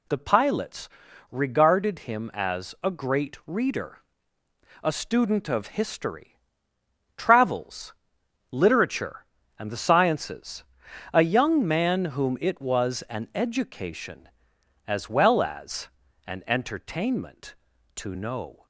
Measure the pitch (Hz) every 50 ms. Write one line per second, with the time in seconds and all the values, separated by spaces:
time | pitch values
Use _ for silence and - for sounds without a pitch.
0 | _ _ 147 135 - - 196 220 269 294 220 117 90 - - - - - - -
1 | - - - - - _ - 127 143 135 117 151 156 160 180 202 185 214 180 -
2 | - - 110 107 113 113 - 104 98 92 90 90 92 - - _ - 196 185 147
3 | 139 127 135 143 147 135 - - _ - 165 214 254 269 - 123 87 - - -
4 | _ _ _ _ _ _ _ _ _ _ _ _ _ _ - - - 156 - -
5 | - - 226 240 240 196 214 208 208 156 131 110 101 - - - 220 - - -
6 | - 117 82 78 - _ _ _ _ _ _ _ _ _ _ _ _ _ _ _
7 | _ _ _ - - - 233 247 254 180 117 85 - - - - - - - _
8 | _ _ _ _ _ _ _ _ _ _ - 127 160 214 262 240 190 - - -
9 | 107 76 73 - _ _ _ _ _ _ _ - 107 107 117 - - - 170 170
10 | 185 175 156 143 - - 82 62 - - - - - _ _ _ _ - - -
11 | - - - 165 165 165 180 226 277 320 330 302 226 160 156 160 170 175 180 190
12 | 185 160 127 143 139 131 127 - 151 185 185 - 139 131 127 123 123 127 127 -
13 | - - 113 107 110 - - - 233 233 226 262 247 - - - 98 87 80 -
14 | - - 80 67 - - _ _ _ _ _ _ _ _ _ _ _ - 104 98
15 | - - 107 131 165 220 247 190 101 76 73 71 76 - - - - - _ _
16 | _ _ _ _ _ - 92 95 - - 120 127 120 - 110 90 _ - - 160
17 | 196 254 262 170 90 71 - _ - - - _ _ _ _ _ _ _ _ -
18 | - 104 92 87 101 113 131 120 87 73 - _ _